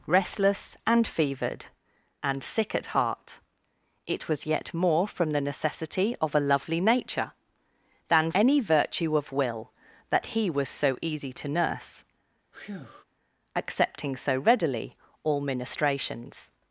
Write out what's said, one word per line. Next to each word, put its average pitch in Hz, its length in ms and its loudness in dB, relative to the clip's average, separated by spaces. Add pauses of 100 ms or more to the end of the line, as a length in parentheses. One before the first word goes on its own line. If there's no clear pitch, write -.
Restless 196 680 2 (120)
and 233 180 4
fevered 135 600 -2 (580)
and 135 200 0
sick - 300 0
at - 140 -2
heart, - 520 -2 (680)
it - 200 -4
was 151 180 0
yet - 280 -2
more 175 340 2
from 165 220 -2
the 147 120 2
necessity 160 800 -2
of 151 140 0
a 151 60 4
lovely 143 420 2
nature 202 520 0 (760)
than 160 280 4
any 254 260 6
virtue 160 560 2
of 143 160 0
will 123 400 -2 (380)
that - 160 0
he 220 220 -2
was 139 200 0
so 135 340 2
easy 147 300 -4
to - 160 -6
nurse, - 560 -4 (1500)
accepting - 600 -2
so 131 220 0
readily 147 580 0 (280)
all 147 160 0
ministrations. 135 1120 -2 (180)